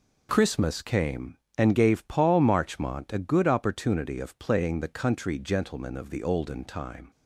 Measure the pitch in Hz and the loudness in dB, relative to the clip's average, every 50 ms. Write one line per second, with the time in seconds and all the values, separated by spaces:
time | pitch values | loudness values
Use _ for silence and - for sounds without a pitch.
0 | _ _ _ _ _ - - 220 214 208 - - 101 80 - - - - - 101 | _ _ _ _ _ 0 4 4 4 4 4 2 0 0 0 -4 -6 -2 0 0
1 | 82 73 67 62 62 60 - _ _ _ _ - 113 110 101 117 113 110 110 - | 0 0 -2 -6 -10 -12 -14 _ _ _ _ 4 4 4 6 6 6 4 4 2
2 | _ - - 151 151 165 175 175 147 117 101 90 78 - - - 73 64 65 71 | _ -4 0 2 2 4 4 6 6 6 4 4 0 -2 -6 -6 -6 -4 -4 -8
3 | 69 - 110 98 90 - 143 175 185 165 131 117 - 107 92 - - 127 101 82 | -8 -6 -6 -6 -2 0 0 2 2 2 2 2 0 -4 -4 -2 -2 0 0 0
4 | 71 67 67 64 65 - - _ - - 117 90 87 82 82 80 76 80 _ - | -2 -4 -6 -8 -8 -10 -12 _ -2 0 0 2 2 0 -2 -2 -4 -6 _ -4
5 | - 123 117 - - 95 76 67 65 - 98 95 92 - - 65 64 64 65 67 | -2 -2 -2 0 -2 -4 -4 -4 -2 -2 -2 -2 -2 -4 -8 -8 -8 -8 -8 -8
6 | 65 71 - - 53 82 90 85 78 73 69 64 65 - - - 69 62 64 64 | -8 -8 -8 -4 -2 0 0 0 -2 -4 -6 -10 -10 -10 -10 -10 -10 -10 -12 -16
7 | 65 - _ _ _ | -18 -20 _ _ _